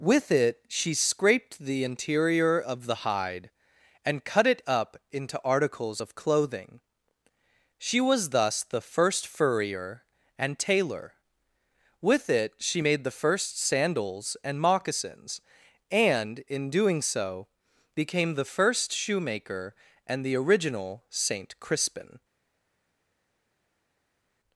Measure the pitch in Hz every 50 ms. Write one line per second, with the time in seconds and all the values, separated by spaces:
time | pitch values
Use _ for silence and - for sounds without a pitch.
0 | 156 175 254 294 - - 175 139 120 120 120 _ _ _ - - - 170 151 -
1 | - - - - 190 202 233 254 - _ - - 147 135 135 135 131 127 127 -
2 | - - 151 151 160 165 165 165 165 165 165 170 - 127 127 123 120 120 113 -
3 | - 117 101 98 95 92 90 90 90 - _ _ _ _ _ _ _ _ _ _
4 | _ 143 147 139 _ - - 202 226 262 247 - - - 131 117 107 - - -
5 | _ _ - 139 139 123 - - - 127 131 139 147 139 - - 120 110 107 -
6 | 110 - - - - 156 151 151 151 139 120 98 92 - - 120 _ _ _ _
7 | _ _ _ _ _ _ _ _ _ _ _ _ _ _ _ _ - - - 240
8 | 254 262 269 247 190 147 123 123 107 107 - - - _ - 117 - - - -
9 | 170 190 190 - - - - - 160 135 120 110 104 101 98 92 90 92 110 123
10 | _ _ _ _ _ _ _ - 131 139 143 - - - 196 196 190 147 104 82
11 | - 80 _ _ _ _ _ _ _ _ _ _ _ _ _ _ _ _ _ _
12 | - 190 262 269 - - 143 113 110 110 _ _ - - - 175 151 147 151 147
13 | 131 131 - - - 151 180 190 - - - - - - - 135 143 143 135 127
14 | 104 98 92 98 110 - - - - 147 143 143 160 175 190 185 - 160 143 -
15 | - 92 - - - - - - _ _ _ _ _ _ _ _ _ _ 190 214
16 | 233 196 139 117 107 107 117 135 - _ 139 139 139 139 135 185 220 196 175 151
17 | 127 - - 120 101 95 92 92 98 _ _ _ _ _ _ _ _ _ _ 156
18 | 156 - - 180 170 165 156 139 135 - - - 190 226 247 - - - - -
19 | - - 208 190 175 131 107 104 _ - 101 92 92 98 _ _ _ _ _ _
20 | _ - 127 135 131 131 131 127 131 160 208 214 165 151 123 104 95 92 95 117
21 | _ _ - - - - 113 98 95 _ - _ - - 160 147 - - _ -
22 | - - - 123 _ _ _ _ _ _ _ _ _ _ _ _ _ _ _ _
23 | _ _ _ _ _ _ _ _ _ _ _ _ _ _ _ _ _ _ _ _
24 | _ _ _ _ _ _ _ _ _ _ _